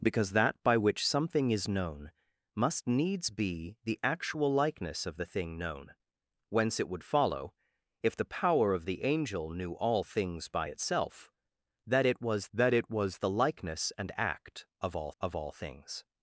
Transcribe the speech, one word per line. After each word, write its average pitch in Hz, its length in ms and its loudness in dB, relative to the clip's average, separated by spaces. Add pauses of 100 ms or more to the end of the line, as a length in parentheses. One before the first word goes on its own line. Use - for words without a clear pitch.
Because 101 300 0
that 107 320 2
by 120 140 6
which 104 280 2
something 143 460 2
is 104 160 0
known, 82 440 -2 (440)
must 123 320 0
needs 165 420 0
be 95 540 -4
the 113 200 -4
actual 147 480 0
likeness 139 540 0
of 80 120 -6
the 87 80 -2
thing 85 320 -4
known: 80 340 -6 (580)
whence 110 300 2
it 90 100 -2
would 87 140 -6
follow, 92 500 0 (480)
if 113 140 2
the 104 100 -2
power 135 480 4
of 82 120 0
the 92 180 -4
angel 107 480 0
knew 87 220 -4
all 110 300 2
things 87 460 -2
by 80 200 -2
itself, - 640 -4 (540)
that 127 200 2
it 123 160 2
was 110 300 0
that 120 220 4
it 120 180 2
was 101 280 0
the 98 120 0
likeness 101 680 -2
and 98 180 -6
act - 520 -6 (120)
of 87 160 -4
all 76 240 -4
of 90 160 -4
all 76 160 -4
things. - 540 -12 (180)